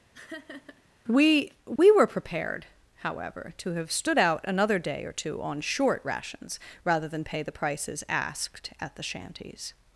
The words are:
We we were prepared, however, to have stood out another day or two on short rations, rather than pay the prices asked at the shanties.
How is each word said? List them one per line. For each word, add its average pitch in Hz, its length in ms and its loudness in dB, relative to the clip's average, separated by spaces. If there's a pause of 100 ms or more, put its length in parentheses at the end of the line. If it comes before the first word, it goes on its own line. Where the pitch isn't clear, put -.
(1080)
We 294 440 6 (160)
we 359 240 8
were 339 160 8
prepared, - 580 -6 (360)
however, 160 560 -8
to 175 160 -6
have 165 180 -6
stood 302 260 0
out 170 240 4
another 196 380 2
day 143 240 -6
or - 80 -10
two - 280 -8
on 151 200 -6
short 240 420 0
rations, - 560 -10 (260)
rather 160 220 2
than 156 160 -6
pay 156 220 -6
the - 80 -8
prices - 560 -6
asked - 720 -6
at - 160 -8
the - 80 -10
shanties. - 680 -12 (220)